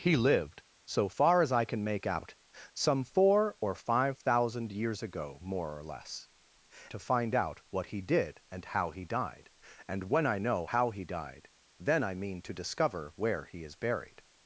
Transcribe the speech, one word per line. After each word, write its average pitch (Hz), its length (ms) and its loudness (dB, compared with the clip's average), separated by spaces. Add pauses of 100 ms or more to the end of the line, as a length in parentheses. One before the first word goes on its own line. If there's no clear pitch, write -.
"He 175 140 4
lived, 113 460 2 (200)
so 104 240 0
far 170 360 4
as 131 80 2
I 120 120 4
can 113 200 -2
make 104 240 -2
out, 90 260 -4 (400)
some 135 300 2
four 202 580 4
or 98 140 -2
five 131 420 0
thousand 120 540 2
years 107 320 -2
ago, 80 400 -6
more 87 340 -4
or 76 60 -12
less; - 440 -12 (640)
to - 180 -10
find 120 280 2
out 85 340 0
what 95 240 -4
he 101 60 -4
did 92 400 0 (100)
and 92 140 -10
how 90 260 0
he 90 140 -10
died, 107 440 -6 (380)
and 95 160 -4
when 139 240 2
I 107 120 2
know 98 280 0
how 120 240 2
he 98 160 -6
died, 76 460 -8 (280)
then 139 240 0
I 98 120 -2
mean 95 340 -6
to 90 80 -8
discover 87 600 -4
where 95 280 -2
he 85 180 -12
is 73 140 -12
buried. - 460 -6 (220)